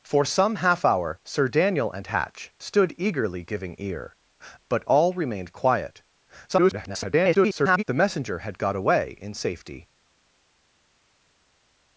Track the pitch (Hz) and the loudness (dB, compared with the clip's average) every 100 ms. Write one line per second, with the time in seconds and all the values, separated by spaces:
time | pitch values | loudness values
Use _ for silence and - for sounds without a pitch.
0 | - 143 143 - 202 202 180 175 135 98 | 2 0 2 2 0 2 0 2 2 2
1 | 82 80 - - 131 143 190 175 110 98 | -2 -6 -6 -2 2 2 2 0 -2 -6
2 | 98 101 - - - _ - 208 180 - | -4 -2 -2 -8 -20 _ -2 2 2 0
3 | 196 156 107 90 87 104 90 - 98 80 | -2 0 -2 -4 -8 -8 -8 -8 -6 -6
4 | 52 _ _ _ - - _ 113 - 135 | -8 _ _ _ -20 -20 _ -2 4 4
5 | 175 180 143 101 90 - 131 117 73 - | 4 0 -4 -4 -8 0 2 2 -2 -14
6 | _ _ _ - - 185 185 180 101 101 | _ _ _ -20 -2 4 4 2 -10 -8
7 | 101 147 185 180 190 - 147 185 214 127 | 0 2 4 4 2 2 2 2 2 2
8 | 196 165 110 87 107 92 101 98 104 165 | 0 0 -6 -6 -6 -2 -2 0 2 2
9 | 71 - 101 104 113 85 - 67 - _ | 0 -8 -12 -6 -6 -6 -12 -16 -18 _
10 | _ _ _ _ _ _ _ _ _ _ | _ _ _ _ _ _ _ _ _ _
11 | _ _ _ _ _ _ _ _ _ | _ _ _ _ _ _ _ _ _